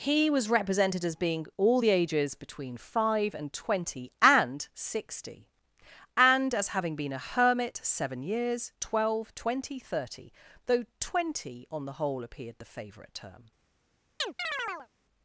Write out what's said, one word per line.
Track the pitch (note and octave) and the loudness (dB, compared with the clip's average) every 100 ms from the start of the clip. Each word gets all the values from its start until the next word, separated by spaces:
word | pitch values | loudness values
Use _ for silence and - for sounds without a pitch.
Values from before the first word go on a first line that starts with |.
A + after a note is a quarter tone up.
He | C#4 D4+ D#4 | 2 2 4
was | C#4+ G#3+ | 2 2
represented | A#3 F#3+ F#3+ G3 F3+ | 2 2 2 2 2
as | E3+ | -2
being | D#3+ F3 D#3+ D#3 - | 0 0 0 -4 2
all | G3+ B3 | 4 6
the | A#3 | 6
ages | F#3 E3+ D#3 C#3+ | 4 4 2 0
between | - - - C3 A#2+ | -4 -14 -10 -8 -10
five | - A#3 A3 A3 G#3 | -4 0 2 2 0
and | - D3 | -4 -8
twenty | - - G3 E3+ C3+ B2 _ | -8 -2 -2 -2 -8 -12 _
and | C4 C#4 B2 C#3+ - | 6 6 4 -4 -10
sixty, | - - A3+ - - - E3 - _ _ _ - - - - | -12 -6 -6 -6 -14 -14 -16 -20 _ _ _ -20 -20 -6 4
and | B3+ C4 C4 | 6 6 2
as | A#3+ - | 0 0
having | G3 F3 D3+ | -2 -2 -4
been | C#3+ | -4
a | C3 | -6
hermit | - - B3 B3 A#3+ - | -4 4 4 4 -2 -6
seven | - - C#3 B2+ | -8 -4 -4 -4
years, | C#3+ A3+ A#3+ A#3+ - _ | -4 -2 -2 -4 -8 _
twelve, | - A3 A3 A3 A3 | -2 0 2 0 -4
twenty, | - A#3 C4 - C4+ | -6 -4 -4 -6 -12
thirty, | - E3 B2 - F#2+ _ - - - | -4 -4 -4 -12 -16 _ -20 -12 0
though | B3 A#3 _ | 0 0 _
twenty, | - F4+ E4+ - C#3 B2 B2+ | -2 0 0 -4 -10 -12 -8
on | D#3 C#3 | -8 -8
the | |
whole, | C3 D3 C3+ | -2 -2 -2
appeared | A#2 - A#2 - | -6 -10 -12 -12
the | A2+ | -14
favourite | - G#2+ G#2 - - | -12 -12 -14 -16 -14
term. | G2+ - A2+ _ _ _ _ _ _ _ A#4 D4 E5+ C#5+ A#4 F4 A#3+ _ _ _ | -16 -18 -20 _ _ _ _ _ _ _ -10 -8 -8 -6 -8 -10 -14 _ _ _